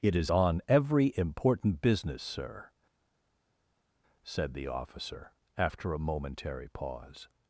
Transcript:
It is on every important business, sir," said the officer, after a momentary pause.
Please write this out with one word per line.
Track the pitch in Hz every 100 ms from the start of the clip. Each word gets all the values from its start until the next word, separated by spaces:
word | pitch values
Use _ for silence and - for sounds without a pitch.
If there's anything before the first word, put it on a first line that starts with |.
It | 104
is | 87 80
on | 87 92 82 -
every | 139 143 147 135 -
important | 85 - 127 120 107 80
business, | 120 104 82 64
sir," | - - 64 104 - _ _ _ _ _ _ _ _ _ _ _ _ _ _ _
said | - - 73
the | 65 67
officer, | 64 - - - - - _ _ -
after | 85 - 92
a | 78
momentary | 78 78 69 67 76 65 62
pause. | - 69 62 58 - - _